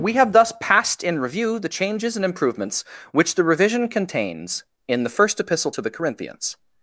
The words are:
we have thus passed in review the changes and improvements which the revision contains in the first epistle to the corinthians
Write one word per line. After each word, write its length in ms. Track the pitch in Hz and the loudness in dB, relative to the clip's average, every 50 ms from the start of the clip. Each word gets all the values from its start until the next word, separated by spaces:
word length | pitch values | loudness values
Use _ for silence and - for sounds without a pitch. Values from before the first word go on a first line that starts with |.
we 120 | 151 208 226 | -2 0 4
have 180 | 262 262 220 | 4 4 8
thus 200 | 196 220 226 226 - - | 8 6 6 6 0 -10
passed 440 | - - 196 202 233 - - - - | 2 4 4 4 4 0 -6 -2 -2
in 160 | 175 170 147 | -2 -2 -2
review 400 | 127 120 139 202 233 220 226 226 | -2 -2 -2 -2 -2 -2 -2 -2
the 100 | 185 160 | -4 -6
changes 460 | - - 190 202 214 214 220 233 226 | -4 -2 -2 -2 -2 -4 -4 -4 -2
and 100 | 214 190 | -2 -2
improvements 580 | 185 175 - 147 123 107 104 98 107 - - - - - - - - | -2 0 0 0 0 0 -2 -6 -4 -4 -8 -8 -10 -18 -20 -18 -2
which 240 | - 143 170 - - | 2 2 2 2 2
the 80 | 185 175 | 2 2
revision 440 | 165 165 151 190 214 233 240 240 | 2 4 4 4 2 2 0 -2
contains 760 | 233 - 220 190 180 - 127 104 95 82 80 82 90 - - - _ _ _ _ | -2 -2 -2 -4 -2 -2 -4 -4 -4 -6 -10 -10 -8 -10 -10 -10 _ _ _ _
in 160 | - 120 123 120 | -2 -2 -2 -2
the 80 | 113 | -2
first 280 | - - 202 214 - - | 2 2 2 2 2 -4
epistle 320 | 202 - 170 160 - 147 | -2 -2 -2 -2 -2 -4
to 100 | - - | -4 -4
the 100 | 101 110 | -6 -6
corinthians 640 | - - 165 151 110 - 85 60 - _ - - - _ _ _ _ _ | -6 -4 -6 -6 -4 -6 -10 -12 -10 _ -10 -10 -10 _ _ _ _ _